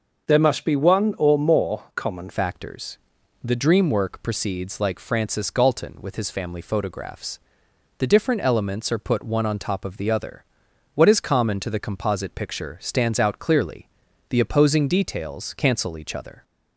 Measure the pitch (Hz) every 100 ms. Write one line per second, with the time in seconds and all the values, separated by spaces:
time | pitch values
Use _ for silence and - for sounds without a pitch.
0 | _ _ - 151 156 - - 143 156 190
1 | 214 - 147 147 151 151 85 107 - -
2 | 113 90 92 - 92 - - - - -
3 | _ _ _ _ 120 120 139 185 180 107
4 | 95 - - 110 104 92 92 - 101 90
5 | - 113 110 - 104 - 127 - - -
6 | 95 - 104 - 90 87 - 107 95 -
7 | 50 - - - _ _ _ _ _ _
8 | 131 208 - 233 131 117 101 101 - 113
9 | - 113 110 110 110 104 - 95 98 95
10 | 101 110 - - _ _ _ _ _ -
11 | 175 220 - 135 113 101 113 104 - 98
12 | 110 101 95 - 104 - 76 76 - 127
13 | 117 110 107 - - 156 87 - - _
14 | _ _ _ 123 113 147 147 156 143 180
15 | 190 92 78 71 - - 139 120 - 80
16 | 78 - - - _ _ _